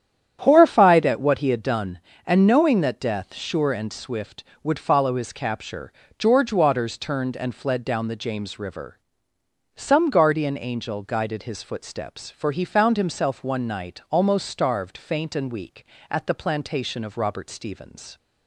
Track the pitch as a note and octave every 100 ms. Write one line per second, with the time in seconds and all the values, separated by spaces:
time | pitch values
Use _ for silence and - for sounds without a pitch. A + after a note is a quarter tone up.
0 | _ _ _ _ - D#4 E4+ - F#3+ E3+
1 | D3 A#2 C#3+ C#3 C#3 A#2 C3 A#2 G2 F2
2 | _ _ - F#3 G3 B3+ E4 A3 C#3+ -
3 | B2 G2+ - - - E3 D3 G#2+ G#2+ -
4 | - A2+ G2+ - _ _ D3 D3+ - C#3+
5 | C3+ B2+ A#2 - A#2+ G#2+ - F2 C2+ _
6 | _ _ G#3+ B3+ A#3+ G#3 D3 B2 A#2 -
7 | - C3+ B2+ B2 B2+ - C#3 B2+ A#2+ A2+
8 | A2+ A2+ A#2+ G#2+ G2+ - G2 E2+ B1+ _
9 | _ _ _ _ _ _ _ - - D4
10 | E4+ F#3 D#3 D3+ D3 C#3 B2 A#2+ A2+ G#2
11 | G2 A2+ A2 A2 - G2+ - G#2+ - -
12 | D2 - - _ D3+ C#3+ F3+ G#3+ A3+ G#3
13 | F3+ - D3 - C3 C3 A#2+ G2+ F2+ -
14 | _ E3 G3 G3+ - - D3 A2 F#2 -
15 | - D#3 D#3+ D3+ C3+ A#2 F2 - _ -
16 | - D#3 - D#3 F#3 D3+ C#3+ D3 A#2+ B2
17 | A2 A#2 G#2 G2+ - - G#2+ F#2 - -
18 | - - _ _